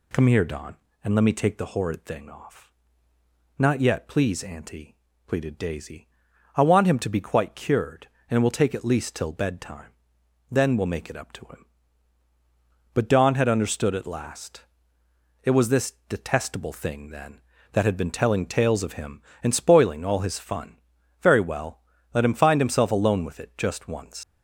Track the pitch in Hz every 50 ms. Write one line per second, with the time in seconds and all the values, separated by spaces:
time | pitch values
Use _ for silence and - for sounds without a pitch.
0 | _ _ - - 131 127 123 110 87 73 76 69 71 71 - _ _ _ _ _
1 | - 104 104 107 107 110 104 - - 104 101 - 90 - - 101 95 85 80 -
2 | _ - 80 76 76 73 73 80 - - - - _ _ _ _ _ _ _ _
3 | _ _ _ _ _ _ _ _ _ _ _ - 135 139 147 131 131 123 110 -
4 | _ - - 151 143 127 90 - - 98 87 80 76 - - 78 76 _ _ _
5 | _ _ _ _ _ - - 87 78 78 73 _ 92 85 78 76 - - 78 82
6 | _ _ _ _ _ _ _ _ _ _ _ - 139 156 180 196 196 185 147 120
7 | - 113 101 104 - - - 117 101 - _ - - - 147 117 78 73 - -
8 | - _ _ _ _ _ 120 120 117 117 - - 151 127 - 110 - 120 127 113
9 | - - _ - 90 80 78 - 98 95 87 87 - - 76 71 - - _ _
10 | _ _ _ _ _ _ _ _ _ _ 117 135 135 139 127 107 95 90 87 78
11 | - - - 73 71 _ - - - - - - _ _ _ _ _ _ _ _
12 | _ _ _ _ _ _ _ _ _ _ _ _ _ _ _ _ _ _ _ 123
13 | 113 - 139 131 131 135 131 135 135 120 113 110 107 101 - - 117 101 95 95
14 | - 90 85 78 76 76 73 - - - - - _ _ _ _ _ _ _ _
15 | _ _ _ _ _ _ _ _ _ 135 131 131 123 110 135 127 - - _ _
16 | _ _ 107 - _ - - 127 - - - 98 90 80 - - - 85 73 71
17 | 73 71 76 71 71 69 - _ _ _ _ _ _ _ - 107 98 110 92 90
18 | 92 85 - - 117 117 107 95 85 - - - 117 117 113 101 95 82 - -
19 | 76 71 73 71 _ - - - - 120 - - _ - 175 165 127 87 73 76
20 | 85 98 101 92 95 95 - - - - 101 78 - - - _ _ _ _ _
21 | _ _ _ _ - 185 151 117 92 82 78 73 76 82 - _ _ _ _ _
22 | _ _ - 120 117 120 117 - 156 156 156 143 139 117 - - 117 95 107 98
23 | 104 107 104 95 82 76 - - - _ _ - - 95 - - - - 82 69
24 | - - - - - _ _ _